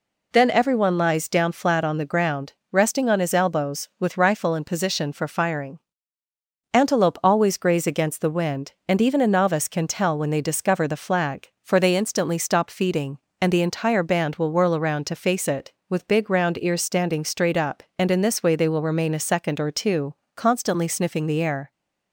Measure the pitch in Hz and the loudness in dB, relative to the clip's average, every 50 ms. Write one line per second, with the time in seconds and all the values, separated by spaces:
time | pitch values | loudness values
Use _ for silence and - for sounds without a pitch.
0 | _ _ _ _ _ _ - 233 247 247 - 226 247 277 262 220 208 190 180 175 | _ _ _ _ _ _ 4 4 4 6 4 2 2 2 0 2 2 2 2 2
1 | 170 165 160 160 - - - 175 170 170 170 - - 180 170 165 165 156 156 156 | 2 2 0 0 -2 0 0 0 0 0 -4 -2 0 0 0 2 0 -2 -2 -4
2 | 151 143 - 170 175 165 147 139 139 - _ _ _ _ - 185 208 220 - 277 | -4 -2 -2 -2 0 0 -2 -6 -8 -12 _ _ _ _ 2 2 2 2 0 -2
3 | 262 240 214 190 180 175 - 175 185 180 160 156 147 143 143 - - _ _ _ | 0 2 2 2 0 0 2 2 2 2 0 -2 -2 -2 -6 -8 -12 _ _ _
4 | 185 175 - 180 180 190 208 - - 165 165 160 151 - 180 160 190 190 - - | -4 -4 0 2 2 2 2 0 -2 -2 -2 -2 -4 -6 -4 -4 -2 -4 -2 -4
5 | 160 143 143 - 196 - - - 170 170 160 147 139 135 143 165 _ _ _ _ | -4 -6 -4 -6 -8 -4 -2 -2 -2 -2 -2 -6 -8 -10 -14 -18 _ _ _ _
6 | _ _ _ _ _ _ _ _ _ _ _ _ _ _ - 240 277 277 285 240 | _ _ _ _ _ _ _ _ _ _ _ _ _ _ 2 2 4 4 4 4
7 | 196 170 - - - 190 202 214 214 196 185 - - 180 175 170 - 170 147 - | 4 4 2 2 2 4 4 4 4 2 0 0 2 2 2 2 0 -2 0 0
8 | 160 156 - - - 160 156 175 170 151 139 135 139 - _ _ _ - 190 190 | -2 -2 -2 -2 -4 -2 -2 -2 -2 -2 -4 -4 -8 -12 _ _ _ -2 2 2
9 | 226 254 269 285 254 214 196 185 196 190 175 151 - - - 180 160 160 - - | 2 2 4 2 2 4 4 4 2 2 0 -2 -4 -4 -4 -4 -4 -4 -2 -2
10 | 208 175 156 147 151 147 156 151 139 160 156 - _ 202 190 - 160 143 151 - | 0 0 0 0 -2 0 0 0 -2 -2 -6 -2 _ 0 0 0 0 -2 -2 -8
11 | - - 185 180 160 143 139 - - _ _ _ _ - 196 185 185 180 180 185 | -4 -2 -2 0 0 -4 -6 -10 -16 _ _ _ _ 0 2 4 4 4 2 2
12 | 214 - - - 170 147 170 165 - - - 170 170 - - - 196 180 175 160 | 0 -2 -2 -2 -2 0 -2 -4 0 0 0 0 0 -2 -4 -2 -2 -2 0 -2
13 | 143 135 139 - _ _ _ _ 185 180 180 175 175 175 - - - 226 233 196 | -4 -6 -10 -14 _ _ _ _ 0 2 2 2 2 0 -2 -2 -2 0 0 0
14 | 175 165 185 170 165 147 156 - 165 156 160 175 180 175 170 156 160 160 151 147 | 0 0 0 0 0 -2 -2 -2 -2 0 2 2 2 2 2 0 0 -2 -2 -2
15 | 143 - 165 - - 185 180 185 - - 143 135 - - _ _ _ _ 185 175 | -4 -6 -8 -2 -2 -2 0 0 -2 -2 -2 -4 -6 -12 _ _ _ _ -4 -4
16 | _ - 202 220 214 - 185 180 175 175 170 - - 175 175 175 - - - 180 | _ 2 0 0 2 2 0 2 2 0 -2 -2 -2 -2 -2 -2 -2 -2 0 -2
17 | 180 170 165 151 156 - - - 180 170 165 170 156 139 131 _ - _ _ - | 0 0 -2 -4 -4 -6 -2 0 0 0 2 0 -2 -2 -6 _ -18 _ _ -2
18 | 185 180 185 185 196 226 233 - - 175 160 156 165 160 160 156 151 160 156 160 | 0 2 2 2 2 0 -2 0 2 2 2 2 2 0 0 0 -2 -2 -2 0
19 | 165 160 156 156 - - 180 170 - 165 147 147 151 151 - - - 220 185 156 | 0 -2 -2 -4 -2 -2 -4 -2 -2 -4 -4 -2 -4 -4 -4 -2 -2 0 0 0
20 | 143 139 - _ _ _ _ - - 226 247 240 - - 180 170 170 160 - - | -2 -6 -10 _ _ _ _ -2 0 0 0 2 -2 -2 0 0 -2 -2 -2 -4
21 | 185 175 - 165 156 160 151 156 165 160 143 135 139 _ _ _ _ _ _ _ | -4 -2 -2 -4 -2 -2 -2 -2 -2 -2 -4 -6 -8 _ _ _ _ _ _ _
22 | _ _ | _ _